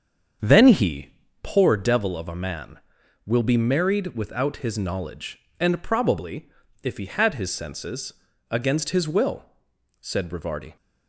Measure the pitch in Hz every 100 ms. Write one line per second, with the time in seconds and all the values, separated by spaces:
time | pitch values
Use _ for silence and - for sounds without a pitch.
0 | _ _ _ _ 104 156 262 214 92 69
1 | - _ _ _ - 202 180 104 104 120
2 | 98 82 85 87 92 82 58 - _ _
3 | _ _ - 120 113 120 117 143 185 202
4 | 180 117 104 120 139 - 117 104 90 92
5 | 82 - - - _ _ 175 175 - 226
6 | 214 92 85 110 - _ _ _ 131 -
7 | 95 - 220 139 92 - 78 69 82 127
8 | - _ _ _ _ 120 131 151 - 185
9 | 156 175 254 - - _ _ _ _ _
10 | - 104 87 85 82 76 69 - _ _